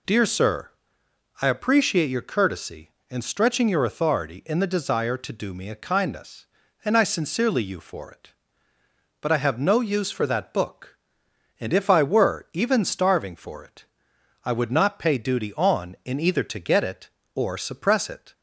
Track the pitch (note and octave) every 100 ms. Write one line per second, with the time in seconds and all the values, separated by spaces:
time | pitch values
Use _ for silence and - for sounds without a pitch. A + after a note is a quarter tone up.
0 | - A3 A3+ - B2 D#2+ - _ _ _
1 | _ _ _ - C3+ B2 - C#4+ - F#3
2 | D3+ B2+ - - F#3 F#2 - D#2+ D#2+ _
3 | _ B2+ - - A#3 - A#3 F3 A#2+ -
4 | D#3+ A2 D#2+ F2 - D#3 F#3+ F3+ C#3+ A#2
5 | A2+ B2+ - A2 G2+ F2+ F#2+ G#2+ - F#3+
6 | F3+ D#2+ - - _ _ _ _ G#3+ A3+
7 | G3+ - D3+ - A#3 D3+ F#2+ F2+ - E2+
8 | C#2+ - - _ _ _ _ _ _ _
9 | _ _ D3+ D#3 C#3 A#2 D3 A3+ A3 G#3
10 | G3 - C#3 A2+ - G3+ - _ - _
11 | _ _ _ _ _ _ A#2 F3 F#3 F3
12 | C#3+ G#3+ D3 D#2+ - E3 A#3 B3+ G3 -
13 | F#3 F3+ G2+ F2 - D2+ D2+ - _ _
14 | _ _ _ _ B2+ A#2 A#2 C3+ G3 -
15 | E3+ C3+ A#2+ B2+ G#2 A#2+ F#3+ A#2+ F2 -
16 | - C3+ E3+ D#3 G#2+ G2+ E2+ F#3 G#2+ G2
17 | - _ _ - A2 F2+ - B2 - G#3
18 | - D2 - _